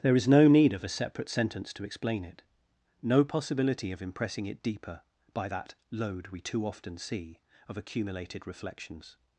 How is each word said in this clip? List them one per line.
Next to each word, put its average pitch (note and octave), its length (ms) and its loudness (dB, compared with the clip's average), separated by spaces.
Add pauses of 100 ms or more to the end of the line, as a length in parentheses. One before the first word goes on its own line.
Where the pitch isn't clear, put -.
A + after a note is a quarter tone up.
There C3 140 4
is A#2+ 120 4
no C#3+ 200 10
need D3 260 8
of F#2+ 100 -6
a F#2+ 60 -6
separate - 400 -6
sentence G#2 440 -2
to - 100 -10
explain G#2 420 -6
it; E2+ 180 -18 (600)
no C3 220 4
possibility C3+ 680 -2
of F2 80 -10
impressing G2 460 -6
it - 160 -12
deeper, G2+ 400 -8 (320)
by G2+ 160 -6
that F#2+ 240 -8 (160)
load G2+ 380 -6
we F#2 120 -12
too A2 260 -4
often F#2 300 -10
see E2 440 -10 (280)
of G2+ 80 -12
accumulated G2 720 -8
reflections." - 720 -12 (200)